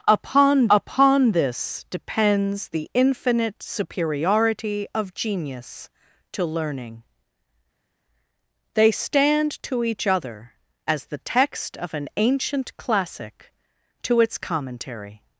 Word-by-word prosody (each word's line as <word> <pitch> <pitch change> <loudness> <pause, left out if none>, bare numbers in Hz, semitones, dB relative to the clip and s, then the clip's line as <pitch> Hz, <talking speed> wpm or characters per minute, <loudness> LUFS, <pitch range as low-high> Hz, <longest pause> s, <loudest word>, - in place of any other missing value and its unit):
Upon 275 +4 +5
upon 265 +4 +5
this 140 - -1
depends 200 +1 0
the 160 -1 -5
infinite 245 -4 +1
superiority 205 +4 -1
of 205 -4 -3
genius 150 - -6 0.4
to 180 - -2
learning; 140 -8 -6 1.7
they 220 0 +6
stand 295 +5 +1
to 245 -2 -3
each 225 -3 -2
other 125 - -2 0.3
as 155 -3 -1
the 150 - -8
text 260 - 0
of 175 -2 -7
an 145 -1 -5
ancient 265 +3 0
classic 200 -6 -4 0.5
to 240 -1 +3
its 225 0 +3
commentary. 120 - -7
205 Hz, 100 wpm, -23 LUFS, 155-235 Hz, 1.7 s, they